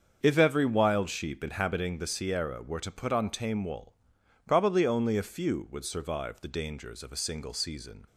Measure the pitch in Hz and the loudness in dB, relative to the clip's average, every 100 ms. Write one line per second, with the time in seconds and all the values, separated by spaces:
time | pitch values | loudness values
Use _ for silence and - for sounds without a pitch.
0 | _ _ 147 147 156 143 135 110 107 104 | _ _ 4 6 6 6 4 6 6 4
1 | 92 - 80 69 78 95 95 90 90 82 | 0 -4 -6 -4 -6 -2 0 0 -2 -4
2 | 82 - 92 92 78 60 62 80 95 - | -4 -4 -2 0 -2 -6 -6 -6 -6 -8
3 | 127 123 107 - 113 107 92 69 - _ | -2 0 0 -4 -2 -2 -2 -6 -12 _
4 | _ _ _ _ - 156 202 185 143 117 | _ _ _ _ 2 4 4 4 4 4
5 | 117 107 95 - 175 87 - 71 - 87 | 4 2 0 -4 -2 -2 -4 -8 -6 -6
6 | 80 76 62 - 76 80 78 71 60 57 | -4 -4 -4 -8 -8 -6 -6 -8 -12 -14
7 | 65 69 - 78 65 62 - 73 - 50 | -10 -6 -6 -6 -8 -6 -6 -6 -12 -16
8 | - | -20